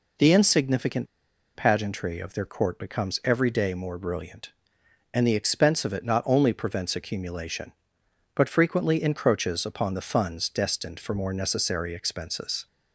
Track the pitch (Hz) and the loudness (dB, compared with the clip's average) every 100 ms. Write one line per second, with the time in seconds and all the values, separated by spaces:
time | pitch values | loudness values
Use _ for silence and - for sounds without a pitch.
0 | _ _ 147 190 208 165 135 127 131 127 | _ _ 6 8 6 4 2 0 0 -4
1 | 117 _ _ _ _ - 120 107 104 98 | -6 _ _ _ _ 2 4 4 0 -4
2 | 90 85 92 - 95 - 98 - 101 - | -6 -6 -8 -8 -8 -2 -2 -2 -8 -4
3 | 95 - - 120 127 117 101 90 92 87 | -4 -2 0 2 2 2 -2 -2 -8 -6
4 | 92 87 85 107 - _ _ _ _ _ | -6 -6 -8 -14 -20 _ _ _ _ _
5 | _ 123 120 107 - - 151 156 107 98 | _ 0 2 2 0 4 4 4 -2 -4
6 | - 117 - 131 135 104 104 95 90 90 | 0 0 4 4 4 2 -4 -2 -2 -4
7 | - 92 90 87 82 - - _ _ _ | -6 -6 -6 -6 -8 -8 -12 _ _ _
8 | _ _ _ - 135 - 165 180 165 160 | _ _ _ 0 2 4 2 2 0 0
9 | 160 151 127 104 - 82 104 - 101 95 | 0 2 2 2 0 -2 -4 -2 -2 -2
10 | - 123 95 85 - - 101 - 85 85 | 0 0 0 -4 -4 -2 -2 -2 -6 -10
11 | - 101 95 95 95 - - 87 85 85 | -6 -4 -2 -2 0 0 0 -2 -4 -4
12 | - - 80 - - - - _ _ | -6 -6 -8 -8 -6 -8 -10 _ _